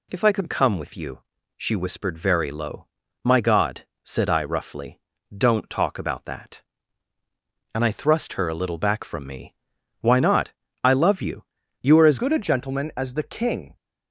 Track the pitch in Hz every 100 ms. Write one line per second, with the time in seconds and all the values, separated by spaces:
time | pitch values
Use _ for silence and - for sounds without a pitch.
0 | _ 175 214 202 - - 131 92 73 -
1 | 76 64 _ _ _ _ - 101 87 -
2 | 95 82 98 87 76 76 73 - _ _
3 | _ _ 123 127 113 107 76 64 _ _
4 | - - 95 82 76 80 - 73 69 -
5 | _ _ _ 101 123 113 - - 82 -
6 | 80 64 - 67 - - _ _ _ _
7 | _ _ _ _ _ _ _ 110 117 -
8 | 147 156 - - 85 82 90 85 104 104
9 | - 78 67 67 69 _ _ _ _ _
10 | 113 127 160 156 - _ _ _ 127 131
11 | 170 196 92 - _ _ _ _ 131 160
12 | 156 135 262 311 202 131 135 135 147 -
13 | 131 131 147 - 240 117 69 - _ _
14 | _